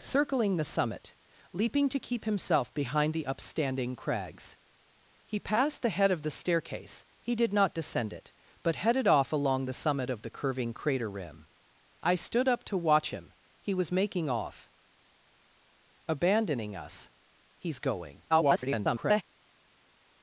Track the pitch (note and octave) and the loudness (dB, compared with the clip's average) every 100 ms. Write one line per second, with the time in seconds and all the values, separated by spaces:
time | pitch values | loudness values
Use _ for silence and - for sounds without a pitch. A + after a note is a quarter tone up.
0 | - C4+ D4 C4 G#3 F3 D#3 - A#2+ G2 | 2 2 2 2 2 2 0 0 0 -2
1 | - - _ - - F3 A#3 C#4+ C#4+ - | -12 -20 _ -20 -10 -2 0 2 2 0
2 | - B3 A3+ G#3 - D#3 B2 - B2+ D3 | -2 -4 0 -2 2 2 2 -2 0 2
3 | D3+ D#3+ C3 C3+ - - C#3 C3 B2 B2+ | 2 0 -4 -6 -6 -2 0 0 -2 -4
4 | - A2+ F2+ - - - _ _ _ _ | -2 -2 -4 -10 -20 -20 _ _ _ _
5 | _ _ _ G#3 - G#3+ D4 - A3+ D#3+ | _ _ _ -6 0 2 0 0 -2 2
6 | G3 F3 D3 - - E3+ - G2 - - | 2 2 -2 -2 0 0 0 -10 -10 -18
7 | - _ - A3+ A#3 G#3 G3 - - C#3+ | -20 _ -4 0 2 4 2 0 -2 -2
8 | A2 E2+ - _ - - E3 D#3 G#3+ B3 | -2 -6 -16 _ -20 -4 -2 0 0 2
9 | G#3+ D3 C3 D3+ C#3 C3 C3 B2+ D#3 C#3 | 4 4 4 0 2 0 -2 -2 -2 0
10 | B2+ A2+ A#2 - C#3 B2+ A#2 A2+ D3+ C3 | -2 -4 -6 -4 -2 -2 -4 -2 -2 0
11 | A2 G2 F2 D#2 D#2 _ _ _ _ _ | -2 -6 -10 -12 -20 _ _ _ _ _
12 | E3+ F3+ - A#3 C4 A#3+ - F#3+ E3 D3+ | -2 -2 0 0 0 -2 -2 -2 2 2
13 | - G2 F2 _ _ _ - F#3 F3+ F3+ | 2 -10 -12 _ _ _ -4 -2 0 0
14 | G#3 F#3 D#3 A#2+ D#2+ - - _ _ _ | 0 -2 -2 -2 -4 -10 -20 _ _ _
15 | _ _ _ _ _ _ _ _ _ _ | _ _ _ _ _ _ _ _ _ _
16 | - D3 F3 G#3+ G3+ B2+ G#2+ F#2+ D2+ - | -4 0 4 2 2 -2 -4 -8 -10 -14
17 | - _ _ _ _ _ F3 C#3 C#3 G2 | -18 _ _ _ _ _ -6 -4 -2 -4
18 | D#2 D2 _ D3+ D3 - C3 A#2 G#2 A#2+ | -6 -14 _ 4 4 2 2 0 0 0
19 | C#3 G#3 - _ _ _ _ _ _ _ | 2 0 0 _ _ _ _ _ _ _
20 | _ _ | _ _